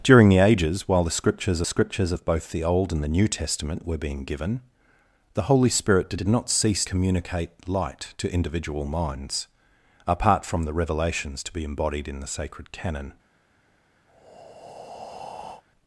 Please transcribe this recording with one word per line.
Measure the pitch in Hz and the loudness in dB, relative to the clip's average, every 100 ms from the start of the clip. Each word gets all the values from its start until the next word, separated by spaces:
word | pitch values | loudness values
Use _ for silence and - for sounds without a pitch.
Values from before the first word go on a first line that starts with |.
During | - 127 104 | 10 10 10
the | 92 | 8
ages | 98 113 80 92 - | 6 6 2 -2 0
while | 90 | 2
the | 85 | 2
Scriptures | - 104 - - 85 | 0 2 2 0 -2
Scriptures | 85 - 107 - 90 | 0 0 -2 0 -2
of | 90 - | -2 -2
both | 82 - | -2 -2
the | 85 | -4
Old | 82 90 95 | 0 0 0
and | 80 | -2
the | 73 | 0
New | 82 107 | 2 2
Testament | - 78 - 73 85 90 | 0 -6 -6 -6 -8 -6
were | 78 | -6
being | 78 69 69 | -6 -8 -8
given, | 73 80 127 _ _ _ _ _ _ _ | -6 -4 -6 _ _ _ _ _ _ _
the | - | -6
Holy | 92 135 123 | 2 4 4
Spirit | - - 95 - | 2 2 2 2
did | 95 | -4
did | 95 | 0
not | 117 - | 0 0
cease | - 110 95 | -2 0 -2
communicate | - 92 92 90 - 90 82 _ - | -2 0 0 0 -2 -6 -6 _ -6
light | 95 76 - - - | -4 -4 -8 -18 -8
to | 104 | -4
individual | 90 78 82 78 73 71 | -2 -2 -4 -6 -6 -4
minds, | 80 78 67 67 - - _ _ _ _ _ - | -4 -4 -6 -8 -10 -10 _ _ _ _ _ -4
apart | 87 110 95 - | 0 2 2 0
from | 87 | -4
the | 78 | -2
revelations | 80 82 78 82 - 73 67 | -2 -2 0 -2 -4 -8 -10
to | - | -10
be | 85 | -8
embodied | 76 73 76 73 71 | -8 -4 -4 -4 -8
in | 69 | -10
the | 69 | -10
Sacred | - 73 - 71 | -10 -10 -12 -18
Canon. | - 92 73 69 - _ _ _ _ _ _ _ _ _ _ - - - - - - - - - - - - - - _ _ | -10 -8 -8 -10 -16 _ _ _ _ _ _ _ _ _ _ -20 -20 -20 -20 -20 -20 -18 -16 -16 -14 -14 -12 -14 -16 _ _